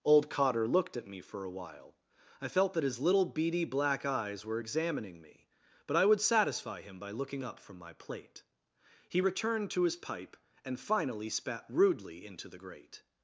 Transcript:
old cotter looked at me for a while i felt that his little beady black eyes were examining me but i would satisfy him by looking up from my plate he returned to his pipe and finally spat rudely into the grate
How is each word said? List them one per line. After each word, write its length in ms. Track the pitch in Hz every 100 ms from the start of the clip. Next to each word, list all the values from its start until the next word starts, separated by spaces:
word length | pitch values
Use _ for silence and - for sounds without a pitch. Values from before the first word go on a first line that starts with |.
old 260 | 147 151 135
cotter 380 | - 139 120 113
looked 300 | 160 180 123
at 100 | 104
me 140 | 98
for 220 | - 101
a 60 | 95
while 460 | 92 85 73 67 _ _ _ - -
i 60 | 135
felt 260 | 185 190
that 100 | 175
his 160 | 139 117
little 260 | 151 196
beady 400 | 170 123 165 175
black 400 | 151 135 143 135
eyes 400 | 139 131 104 101
were 140 | 110 113
examining 640 | 107 147 165 143 104 85
me 180 | 80 - _ _ _ _ -
but 80 | 156
i 80 |
would 160 | 196 214
satisfy 600 | - 226 175 - 120 95
him 180 | 98 95
by 100 | 101
looking 340 | 110 135 139
up 160 | 127 -
from 200 | - 92
my 140 | 85
plate 500 | 82 - 110 - - _ _ _ _ _ _ _
he 120 | 180
returned 500 | 180 185 226 220 208
to 140 | 180
his 120 | 175 160
pipe 400 | - 98 92 - _ _ 131
and 120 | 123
finally 520 | - 208 143 110 110
spat 340 | - - 117 -
rudely 560 | 131 196 139 95 85 101
into 240 | 90 95
the 80 |
grate 480 | 92 92 78 - - _ _